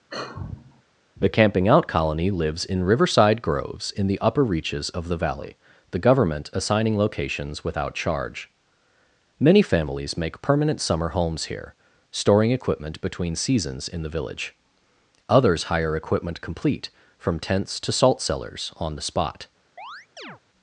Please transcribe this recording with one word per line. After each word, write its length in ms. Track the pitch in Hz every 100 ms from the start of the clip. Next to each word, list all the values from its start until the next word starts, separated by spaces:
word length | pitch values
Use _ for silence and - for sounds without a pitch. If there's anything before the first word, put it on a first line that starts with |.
| _ - - - - - - _ _ _ _ -
The 100 | 98
camping 380 | - 107 95 95
out 200 | 151 -
colony 420 | 87 80 78 90
lives 340 | 95 78 80
in 200 | - 92
riverside 580 | 90 120 175 - 107 113
groves 480 | - 71 - - -
in 140 | - 98
the 140 | 98
upper 220 | 113 147
reaches 460 | 127 85 - 73 -
of 180 | 90 85
the 100 | 85
Valley, 380 | 82 69 - - _ _ _
the 80 | 92
Government 500 | 101 135 92 76 73
assigning 420 | 95 - 104 110 107
locations 680 | 104 - 69 - 71 76
without 320 | - 80 69 -
charge. 560 | 95 73 60 - - _ _ _ _ _ _ _ _ _
Many 240 | 135 202
families 520 | 190 85 73 69 71 -
make 260 | 82 -
permanent 380 | - 143 151 113
summer 300 | - 87 82
homes 360 | 90 85 80 -
here, 280 | 104 - _ _ _ _
storing 400 | - - 104 110
equipment 500 | 127 - 73 76 78
between 320 | 92 - 87
seasons 540 | 80 - 127 76 65 -
in 160 | 87
the 100 | 80
village. 420 | 80 58 50 - _ _ _ _ _ _ _ -
Others 360 | 127 120 80
hire 320 | - 82 80 78
equipment 440 | - 98 87 82
complete, 500 | - 82 151 80 - _ _ _
from 220 | - 82
tents 400 | - 95 101 -
to 120 | -
salt 300 | - 131 131
cellars, 500 | - 69 57 - - -
on 180 | 80 73
the 60 |
spot. 460 | - - 78 - - _ _ - 831 - _ - 339 156 _ _